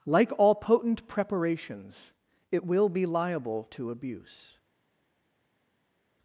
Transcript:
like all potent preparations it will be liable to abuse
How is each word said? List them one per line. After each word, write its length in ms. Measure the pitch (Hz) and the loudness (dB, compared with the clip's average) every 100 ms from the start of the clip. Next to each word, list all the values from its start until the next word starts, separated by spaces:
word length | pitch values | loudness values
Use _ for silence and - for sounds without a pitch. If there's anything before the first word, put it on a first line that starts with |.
like 260 | - 165 233 - | 2 4 4 4
all 160 | 208 | 4
potent 520 | 208 - 233 233 226 - | 4 4 4 4 -4 -4
preparations 1040 | - 202 190 165 165 - 104 98 - - _ _ _ _ | -6 -4 -2 -2 -2 -8 -14 -16 -20 -20 _ _ _ _
it 140 | 175 | -4
will 240 | 180 180 208 | 0 0 2
be 160 | 180 | 0
liable 640 | 180 165 175 170 120 110 110 | -2 -2 -2 -4 -4 -6 -8
to 200 | - 117 | -10 -10
abuse 640 | 120 135 98 - - - _ _ _ _ _ _ _ _ _ _ _ _ _ _ _ _ _ | -8 -10 -12 -16 -20 -20 _ _ _ _ _ _ _ _ _ _ _ _ _ _ _ _ _